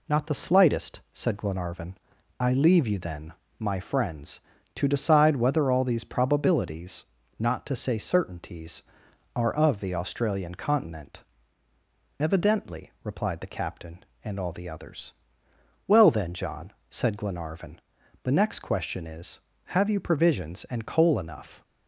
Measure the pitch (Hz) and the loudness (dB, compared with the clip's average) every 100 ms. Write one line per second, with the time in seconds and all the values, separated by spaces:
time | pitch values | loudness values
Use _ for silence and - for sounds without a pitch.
0 | - 151 - 120 - 185 175 82 - - | 0 -2 0 -4 4 6 6 4 -4 -12
1 | _ - 123 104 104 92 87 85 87 95 | _ -4 -2 -2 -2 -2 -4 -4 -8 -10
2 | _ _ _ _ 123 127 156 180 120 98 | _ _ _ _ 0 4 6 4 4 -2
3 | 85 76 78 - _ _ 107 95 - 139 | -2 -6 -10 -16 _ _ -2 -2 -2 -2
4 | 101 104 - - _ _ _ - 139 139 | -2 -4 -10 -10 _ _ _ -2 0 0
5 | - 151 156 139 120 156 139 127 127 117 | 4 6 6 4 2 2 2 2 2 -2
6 | - - 131 147 175 156 82 80 90 - | -2 0 2 2 4 2 0 -6 -8 -12
7 | - _ _ - 117 120 - 123 - 113 | -14 _ _ -2 0 0 -4 -4 -2 -2
8 | - 180 170 87 - 85 80 - _ _ | 2 0 0 -10 -10 -10 -8 -8 _ _
9 | - _ _ 127 117 - 156 104 98 90 | -20 _ _ 0 0 4 2 2 -2 -4
10 | 90 - 113 98 87 87 - 147 85 80 | -4 -2 -2 -2 -4 -6 -2 -2 -2 -10
11 | 71 - _ _ _ _ _ _ _ _ | -12 -20 _ _ _ _ _ _ _ _
12 | _ _ 156 185 202 214 - 80 - _ | _ _ 0 2 2 0 -4 -12 -12 _
13 | 107 - 101 85 - - 87 - 85 85 | -8 -2 -4 -2 -6 -4 -4 -4 -14 -14
14 | _ _ 113 98 90 85 87 80 73 - | _ _ -6 -4 -4 -4 -8 -10 -12 -12
15 | - _ _ _ _ _ _ _ - 214 | -12 _ _ _ _ _ _ _ 4 8
16 | 202 110 87 87 82 76 78 _ _ - | 8 6 -2 -4 -6 -6 -14 _ _ 0
17 | 117 104 104 87 80 78 73 80 _ _ | 0 0 -4 -4 -6 -8 -12 -14 _ _
18 | _ _ - 147 214 - - 104 - 92 | _ _ 0 2 2 -2 -2 -2 -2 -8
19 | 80 80 - - _ _ - 180 202 208 | -8 -10 -10 -12 _ _ -4 -2 0 -2
20 | - 151 170 113 82 87 - 120 - - | 0 2 2 2 -4 -8 -6 -6 -2 2
21 | 170 113 82 69 - - _ _ | 4 2 -2 -10 -16 -20 _ _